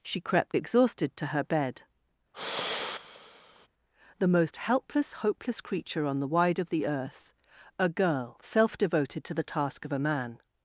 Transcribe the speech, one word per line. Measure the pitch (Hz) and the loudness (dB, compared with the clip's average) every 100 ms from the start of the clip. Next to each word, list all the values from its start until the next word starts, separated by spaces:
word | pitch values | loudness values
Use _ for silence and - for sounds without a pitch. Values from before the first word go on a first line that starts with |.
She | - 175 | -6 -8
crept | - 180 - | 2 2 2
exhausted | - 165 233 254 - 143 - | -2 2 4 4 2 -4 -4
to | 143 | -4
her | 147 | -2
bed, | 135 156 135 - _ _ _ _ _ - - - - - - - - - - - - - _ _ _ _ - _ | 0 0 -2 -6 _ _ _ _ _ -10 -6 -4 -4 -4 -6 -8 -14 -20 -20 -20 -20 -20 _ _ _ _ -20 _
the | 185 | 4
most | 175 160 - | 4 2 -2
helpless, | - 262 - 294 277 - | 0 0 2 -2 -2 0
hopeless | 214 - - - | -2 0 -6 -8
creature | - 180 - 165 147 | -4 -6 -4 -4 -2
on | 139 | -2
the | 139 | 0
wide | 165 175 170 | 2 2 2
of | 175 | -2
the | 165 143 | -2 -2
earth | 143 127 - - _ _ - - - | -2 -6 -12 -20 _ _ -20 -18 -2
a | 185 | -2
girl | 165 185 139 120 - | 2 2 0 -4 -12
self | - 220 226 - | -2 2 2 2
devoted | 190 160 143 156 - | 2 2 0 -4 -4
to | |
the | 165 | -4
task | - 160 139 - - | -2 -2 -2 -4 -4
of | |
a | 135 | 0
man. | 147 147 120 117 _ _ | 0 0 -4 -10 _ _